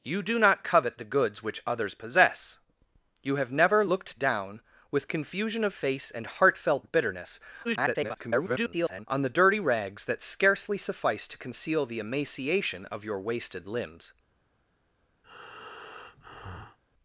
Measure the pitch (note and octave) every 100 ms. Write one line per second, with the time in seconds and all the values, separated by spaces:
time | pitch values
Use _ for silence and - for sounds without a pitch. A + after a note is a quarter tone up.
0 | - F#3+ F#3+ A3+ G#3+ F#3+ - E3+ B2 -
1 | G#2+ C#3 A2+ G#2 A2 - - A#2 G#2 -
2 | A2+ D3+ D#3+ - - - _ _ _ _
3 | _ _ C3+ C#3 A#2+ C#3 F3 G#3+ G3+ F#3+
4 | - - C#3 A2 G2 G#2+ _ _ _ C#3+
5 | - E3 C#3+ F3+ A3 A3+ G#3 - C#3 C3+
6 | - - A2 - F#3+ - E3+ C#3 - E3
7 | A#2+ F#2 E2+ - - - A#3 A3 C3 D3+
8 | - - A#2 A#2+ F#3 A#3 A#3 E3+ E3+ -
9 | G#2+ C#3 C3+ C3+ F#3+ G#3+ D#3+ A#2 G2 G#2
10 | - A#2 - - G3 G3 - G3+ - F#3
11 | C#3 G#2+ - - - A#2 - D#3 C3 A2+
12 | G#2 C#3 C#3+ - C3+ F#3+ - F2+ G2 G#2+
13 | G#2+ G2+ G2 A#2 - F#2 F2+ A#2 F2 E2
14 | - _ _ _ _ _ _ _ _ _
15 | _ _ _ - - - - - - -
16 | - - E2+ G2 F#2+ F2+ A2+ _ _ _